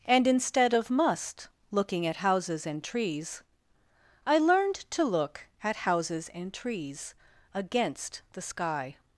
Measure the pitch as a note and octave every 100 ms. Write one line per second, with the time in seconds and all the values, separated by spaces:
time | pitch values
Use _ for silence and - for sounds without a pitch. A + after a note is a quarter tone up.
0 | - B3+ B3+ B3+ - C4+ B3 A#3 A3+ B3+
1 | D#4+ E3+ - - - _ _ G3+ G3 F3+
2 | E3 D#3+ G3 F#3 F3 D#3+ E3 D3+ - A#3+
3 | G#3+ D3+ D#3+ - _ _ _ _ _ _
4 | _ _ - D#4 D#4 F#4 G4 F#4+ - -
5 | D4 E3+ C#3+ - - _ G#3+ G#3+ G3 F3
6 | E3 D#3+ D#3+ E3+ F3+ - - G#3+ C#3+ C#3+
7 | - - _ _ _ G3 F#3+ A#3+ G3 C3+
8 | - - _ - - - E3+ D3+ C3 -
9 | _